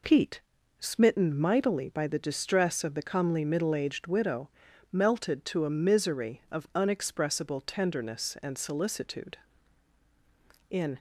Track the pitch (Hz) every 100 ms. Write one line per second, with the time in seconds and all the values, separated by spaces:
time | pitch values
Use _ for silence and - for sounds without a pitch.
0 | - 302 - - _ _ _ _ - -
1 | 226 208 170 143 165 247 269 151 131 -
2 | 151 151 151 - - 190 175 - 160 147
3 | - 190 175 165 151 165 165 151 143 -
4 | - 196 214 123 143 _ - - _ 185
5 | 208 240 - 147 - 175 151 151 175 214
6 | 185 135 113 123 _ 160 - 175 196 202
7 | - - 147 - 160 139 - - 185 156
8 | 113 113 - - 139 131 - 147 208 -
9 | - - - - _ _ _ _ _ _
10 | _ _ _ _ _ - _ 185 156 131